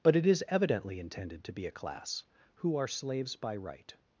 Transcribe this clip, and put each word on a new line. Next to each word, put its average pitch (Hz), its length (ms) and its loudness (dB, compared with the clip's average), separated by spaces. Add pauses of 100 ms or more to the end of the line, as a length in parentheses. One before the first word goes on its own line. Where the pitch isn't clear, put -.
But 156 120 10
it 165 100 4
is 190 220 6
evidently 117 520 0
intended 85 440 -8
to - 100 -10
be 90 140 -6
a 80 40 -4
class - 520 -8 (320)
who 165 200 -2
are 135 120 0
slaves 131 480 -4
by 110 200 -4
right. 90 380 -10 (260)